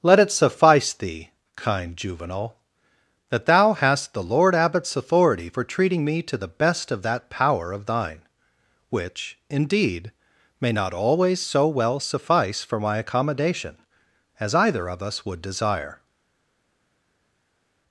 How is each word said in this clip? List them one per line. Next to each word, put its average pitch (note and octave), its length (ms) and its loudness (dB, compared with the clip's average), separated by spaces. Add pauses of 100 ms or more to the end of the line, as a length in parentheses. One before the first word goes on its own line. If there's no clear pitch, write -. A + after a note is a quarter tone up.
Let F#3 160 8
it G3+ 120 4
suffice D3+ 640 4
thee, E2 360 -10 (260)
kind F2+ 400 -4
juvenal, F#2 600 -8 (760)
that A#2+ 160 -4
thou G3+ 280 6
hast C#3 420 0
the G#2 80 -4
Lord D#3 320 2
Abbot's E3+ 400 0
authority C3+ 520 2
for B2 160 -6
treating F3 440 0
me D#3+ 160 -2
to - 160 -6
the F#2+ 100 -8
best D#3+ 420 -2
of G2+ 120 -4
that A#2 260 -4
power A2 420 0
of G2+ 140 -8
thine, G2+ 380 -4 (680)
which, - 500 -6 (120)
indeed, C#3 600 0 (480)
may A#2+ 140 0
not G2 220 -2
always E3 440 2
so D3 300 0
well C3 320 0
suffice C3+ 640 -2
for A2 160 -4
my G#2 160 -2
accommodation C3+ 800 -4 (640)
as G#2 160 -4
either D#3+ 340 2
of F2+ 140 -8
us G#2 240 -8
would F2+ 160 -8
desire." F#2 580 -4 (1900)